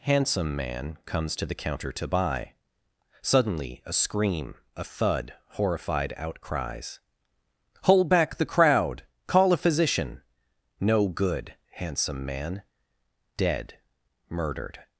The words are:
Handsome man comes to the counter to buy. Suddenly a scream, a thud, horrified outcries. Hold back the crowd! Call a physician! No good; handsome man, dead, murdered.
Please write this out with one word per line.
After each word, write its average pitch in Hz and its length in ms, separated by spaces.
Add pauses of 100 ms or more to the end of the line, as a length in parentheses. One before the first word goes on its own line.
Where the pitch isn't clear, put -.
Handsome 127 500
man 67 500
comes 80 300
to - 100
the 78 80
counter 71 380
to - 160
buy. 73 460 (680)
Suddenly 85 640
a - 80
scream, 87 600 (200)
a 85 80
thud, 76 500 (160)
horrified 80 680
outcries. 65 840 (840)
Hold 190 260
back 170 300
the - 80
crowd! 113 600 (220)
Call 185 280
a - 20
physician! 143 640 (580)
No 104 300
good; 85 460 (220)
handsome 69 500
man, 73 360 (760)
dead, 76 400 (500)
murdered. 73 520 (200)